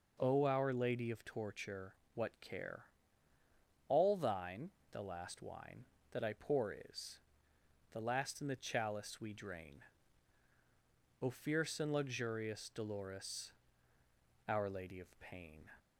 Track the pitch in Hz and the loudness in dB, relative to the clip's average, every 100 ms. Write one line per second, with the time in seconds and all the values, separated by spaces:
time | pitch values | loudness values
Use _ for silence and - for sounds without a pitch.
0 | _ - 127 139 143 135 135 123 123 120 | _ 2 6 6 6 4 4 4 4 4
1 | 117 113 - 117 104 - - 98 95 - | 0 -2 -4 -4 -4 -4 -6 -6 -8 -14
2 | _ - 110 - - 95 - - - _ | _ -2 -2 -2 -8 -6 -4 -8 -12 _
3 | _ _ _ _ _ - _ _ - 139 | _ _ _ _ _ -20 _ _ 4 6
4 | 196 202 131 98 90 95 175 _ _ 113 | 8 6 4 2 -2 -4 -8 _ _ -6
5 | 101 87 90 - 107 85 - - - _ | -4 -6 -6 -8 -10 -10 -10 -14 -16 _
6 | _ 131 113 110 - 147 104 67 - - | _ -2 -2 -2 2 4 4 -2 -10 -10
7 | - - _ _ _ _ _ _ _ 113 | -12 -14 _ _ _ _ _ _ _ -4
8 | 113 127 139 - 143 131 - 123 107 104 | 0 0 0 -4 -4 -2 0 2 2 -2
9 | - - 110 98 101 85 78 69 - _ | -6 -8 -8 -6 -8 -8 -10 -16 -20 _
10 | _ _ _ _ _ _ _ _ _ _ | _ _ _ _ _ _ _ _ _ _
11 | _ _ 131 - 151 156 151 - 151 147 | _ _ -2 -2 0 2 2 0 2 2
12 | 139 120 117 113 110 107 - - 107 101 | 2 0 0 0 -2 -4 -6 -4 -2 -2
13 | 95 95 - - - - _ _ _ _ | -4 -6 -6 -8 -8 -16 _ _ _ _
14 | _ _ _ _ - 107 101 95 92 92 | _ _ _ _ 0 0 2 -2 -6 -8
15 | 87 - - 92 82 78 78 - _ | -12 -14 -14 -12 -12 -16 -18 -20 _